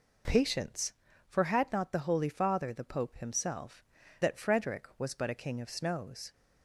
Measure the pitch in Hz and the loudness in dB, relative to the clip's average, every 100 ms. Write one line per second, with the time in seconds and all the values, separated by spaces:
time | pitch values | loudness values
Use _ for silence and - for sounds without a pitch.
0 | _ _ - 233 269 - 104 - - _ | _ _ 4 4 4 0 -4 -4 -6 _
1 | _ - _ - 170 226 269 202 185 170 | _ -20 _ 0 4 2 2 -2 -2 -2
2 | 147 165 151 - 190 190 131 120 123 147 | 2 2 2 0 2 2 -2 -6 -6 -2
3 | 120 - 117 - 185 110 156 - _ - | -4 -4 -4 -2 -2 -4 -10 -16 _ -20
4 | - - 175 - - 220 143 98 - - | -20 0 0 0 2 2 2 -6 -8 -6
5 | 135 - 120 120 147 120 120 - 165 170 | -6 -2 -4 -2 -6 -6 -6 -4 -4 -4
6 | 107 131 - _ _ _ | -6 -12 -14 _ _ _